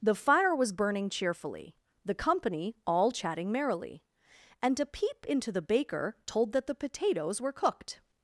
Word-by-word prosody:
The 215 Hz, 0 st, +5 dB
fire 325 Hz, -, +6 dB
was 255 Hz, -6 st, +2 dB
burning 200 Hz, 0 st, -1 dB
cheerfully, 170 Hz, -4 st, -4 dB, 0.3 s
the 200 Hz, -, -2 dB
company 230 Hz, -, 0 dB
all 180 Hz, +7 st, +4 dB
chatting 175 Hz, -5 st, -3 dB
merrily, 270 Hz, +5 st, -2 dB, 0.6 s
and 255 Hz, +2 st, +2 dB
a 290 Hz, -, +2 dB
peep 440 Hz, -, -4 dB
into 245 Hz, -5 st, 0 dB
the 190 Hz, -3 st, -2 dB
baker 220 Hz, -, -1 dB
told 225 Hz, 0 st, 0 dB
that 265 Hz, 0 st, +1 dB
the 285 Hz, -, -3 dB
potatoes 285 Hz, -, -2 dB
were 270 Hz, +1 st, -1 dB
cooked. -, -, -2 dB
230 Hz, 160 wpm, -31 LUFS, 195-285 Hz, 0.6 s, fire